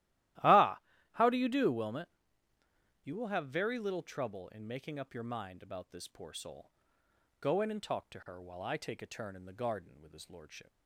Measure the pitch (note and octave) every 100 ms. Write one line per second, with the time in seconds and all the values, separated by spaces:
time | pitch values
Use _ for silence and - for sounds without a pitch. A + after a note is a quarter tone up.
0 | _ _ _ - D3 G3 A#2+ - _ _
1 | _ - A#3 B3+ B3+ C#4 A3 A2+ A2 B2+
2 | - _ _ _ _ _ _ _ _ _
3 | C3 F3+ A#3 G3 C#3 D3 G#3 B3 G3+ F3+
4 | - - A#2+ G2 F2+ A2 G#2+ B2+ - D3
5 | C3+ B2 A#2 A#2+ F#2+ F2+ G2 F#2+ - F2+
6 | - - E2+ - - C#2 - _ _ _
7 | _ _ _ _ C#3 F3+ G#3+ G#3+ - A2
8 | - - - F2+ F2+ F2 G#2+ D3+ - A2+
9 | G#2 - G#2+ F#2 F#2 F#2+ A#2+ G#2 F2 C2+
10 | D#2+ D#2 - F2 D#2 - - _